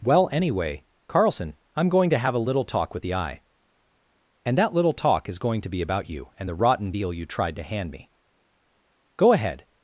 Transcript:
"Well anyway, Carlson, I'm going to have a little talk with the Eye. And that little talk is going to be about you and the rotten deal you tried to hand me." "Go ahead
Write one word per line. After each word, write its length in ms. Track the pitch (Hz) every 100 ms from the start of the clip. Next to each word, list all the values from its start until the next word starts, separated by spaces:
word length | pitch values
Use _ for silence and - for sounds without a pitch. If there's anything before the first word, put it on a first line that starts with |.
"Well 260 | 107 165 185
anyway, 520 | 147 180 95 80 71 _ _
Carlson, 500 | - 165 214 - 80 - _
I'm 120 | - 180
going 220 | 185 180
to 80 | 139
have 160 | 131
a 120 | 123
little 200 | 117 135
talk 300 | - 104 82
with 80 | 90
the 120 | 90
Eye. 280 | 92 78 62 _ _ _ _ _ _ _ _ _ _
And 120 | 123 135
that 160 | 220
little 200 | 170 170
talk 340 | 143 151 85 -
is 100 | 90
going 220 | 120 113
to 80 | 95
be 120 | 90
about 280 | 82 95 -
you 200 | 76 - _
and 100 | 92
the 60 |
rotten 380 | 85 117 113 101
deal 240 | 101 95
you 120 | 85
tried 300 | 82 - 87
to 80 | 78
hand 280 | 78 107 87
me." 180 | 65 - _ _ _ _ _ _ _ _ _ _
"Go 160 | - 220
ahead 340 | 220 107 69 _ _